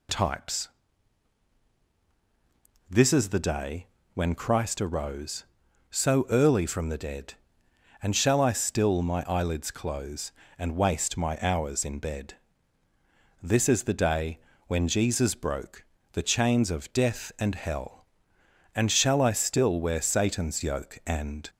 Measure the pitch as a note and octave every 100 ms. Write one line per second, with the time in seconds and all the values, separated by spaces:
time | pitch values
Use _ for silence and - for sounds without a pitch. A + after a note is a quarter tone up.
0 | - - F2 C#2 - - - _ _ _
1 | _ _ _ _ _ _ _ _ _ _
2 | _ _ _ _ _ _ _ _ _ F#2
3 | C3 D#3 G2 G2 E2 D2 C#2 D#2+ - _
4 | _ - E2+ E2+ - A#2 A2 - F#2+ E2
5 | D2 C#2 D2+ - - _ _ _ _ -
6 | C3+ C3+ B2 A#2 D3+ A#2 E2 - D#2+ D2+
7 | D2+ C#2 C#2 - _ _ _ _ _ -
8 | G#2 G2+ C#3 C#3 C3+ G#2+ - - G#2+ F2+
9 | F2 F2 - F2+ F2 D#2 - - F2 C#2+
10 | C#2 D2+ - _ - - E2+ E2 G2 D#2+
11 | - - E2 D#2+ F2+ F2 D2+ C#2 D2 C#2+
12 | D#2+ C#2 C2+ - _ _ _ _ _ _
13 | _ _ _ _ E2+ A#2+ - A#2+ - F2+
14 | E2+ D#2+ D#2+ D#2+ _ _ _ F2 E2+ G#2+
15 | A#2+ A#2 B2 - D#2+ C#2 - - _ _
16 | _ - - - A#2+ A#2+ G2+ D#2+ - -
17 | B2 A2+ - - G#2 F#2+ - C#2+ B1+ -
18 | _ _ _ _ _ _ _ - A2 -
19 | C3+ C#3 B2 G2+ - - B2 E2+ E2 E2
20 | - G#2+ G2+ - E2 - D#2+ C#2 - -
21 | - D#2+ D2 D2+ -